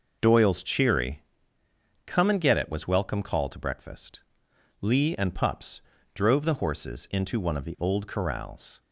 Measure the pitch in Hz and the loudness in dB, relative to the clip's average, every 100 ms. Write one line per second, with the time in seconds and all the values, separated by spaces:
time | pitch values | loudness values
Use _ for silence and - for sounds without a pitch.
0 | _ _ 113 117 107 87 - - 131 76 | _ _ 6 8 6 2 -2 0 2 2
1 | 62 73 _ _ _ _ _ _ _ _ | -2 -6 _ _ _ _ _ _ _ _
2 | - - 196 202 160 82 - 82 - 92 | -4 0 2 2 2 2 0 -6 0 0
3 | 104 101 - 80 71 71 69 65 - - | 0 -4 -2 -2 -2 -4 -8 -8 -12 -12
4 | - - _ _ _ _ _ _ 104 131 | -12 -14 _ _ _ _ _ _ 0 2
5 | 151 - 95 - 113 - - - _ _ | 0 0 -2 0 -2 -2 -10 -10 _ _
6 | _ - 104 143 151 147 85 73 65 60 | _ 0 2 4 2 0 -2 -2 -6 -8
7 | - 98 95 113 87 76 78 - 90 101 | -4 -2 -2 -2 0 -2 -4 -4 -2 -2
8 | 104 - 87 55 52 - - - _ | -4 -4 -4 -4 -8 -12 -14 -14 _